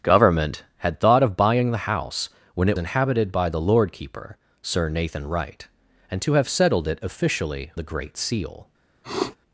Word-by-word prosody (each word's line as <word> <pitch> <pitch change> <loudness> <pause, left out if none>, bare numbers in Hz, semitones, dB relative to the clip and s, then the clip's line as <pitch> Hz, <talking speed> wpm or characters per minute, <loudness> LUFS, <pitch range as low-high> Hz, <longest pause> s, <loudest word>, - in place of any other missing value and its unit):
Government 80 -5 +5
had - - -3
thought 125 +2 +7
of 110 -9 +2
buying 120 +4 +4
the 115 -4 -3
house - - -3 0.3
when 90 +3 +2
it 105 - +1
inhabited 115 +3 0
by 90 -2 0
the 80 -1 -3
Lord 105 +2 +3
Keeper, - - -14 0.2
Sir 85 -3 -1
Nathan 80 -2 -4
Wright, 85 0 -6 0.4
and 95 +1 -5
to 150 - +1
have 140 -4 +4
settled 175 - +2
it 80 - -3
officially 75 0 -3
the 85 - -7
Great 75 -2 -9
Seal. - - -4
90 Hz, 165 wpm, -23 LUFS, 80-115 Hz, 0.4 s, thought